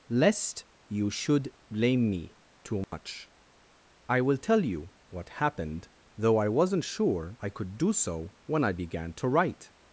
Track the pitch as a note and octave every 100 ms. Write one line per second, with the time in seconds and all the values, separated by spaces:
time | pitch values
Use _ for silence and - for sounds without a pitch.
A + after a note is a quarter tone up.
0 | - A#2+ F3 A3 - - - _ _ G#2
1 | G#2 - - D3 B2+ - - G#2+ A#2+ B2+
2 | A2+ F#2 D#2 - _ _ - G#2 F#2+ E2
3 | - - - _ _ _ _ _ _ _
4 | - B2+ C3 C3+ - A3 D3 E2+ F2+ _
5 | _ F2+ - - D3 - D#2+ D#2+ - _
6 | _ - A2+ A2 G#2+ A#2+ F#3 F#3+ - -
7 | G#3+ F2 E2 A2 G#2 - F#2 G#2+ F3+ G#3+
8 | - E2 E2+ - - D#3 A#2 F2+ F2 -
9 | E2 E2 B2+ C#3+ F3 G#2+ - _ -